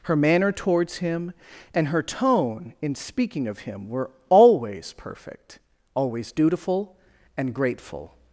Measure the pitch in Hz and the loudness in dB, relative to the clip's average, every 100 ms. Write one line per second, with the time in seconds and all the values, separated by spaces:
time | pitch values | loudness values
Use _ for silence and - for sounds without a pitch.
0 | - 156 147 175 196 196 196 175 170 - | 0 2 4 2 2 -2 0 0 0 -4
1 | 175 170 175 - - - - 175 151 165 | -6 -4 -8 -12 -20 -20 -4 -2 0 -2
2 | 151 - 262 233 127 110 170 - 151 135 | -4 -2 2 2 0 -4 -12 -8 -6 -6
3 | - - 247 160 117 101 - 101 101 123 | -6 -4 -2 -2 -6 -6 -10 -10 -8 -6
4 | 127 _ _ 190 240 175 113 95 - - | -6 _ _ 8 8 6 -2 -10 -14 -16
5 | - 92 - - _ - _ _ _ - | -16 -14 -16 -18 _ -20 _ _ _ -4
6 | 135 117 113 - 156 175 - 185 208 - | -2 -4 -6 2 2 2 -2 -2 -4 -14
7 | _ _ _ - 135 120 131 110 - 69 | _ _ _ -6 -6 -2 -2 -2 -10 -14
8 | 82 _ _ | -14 _ _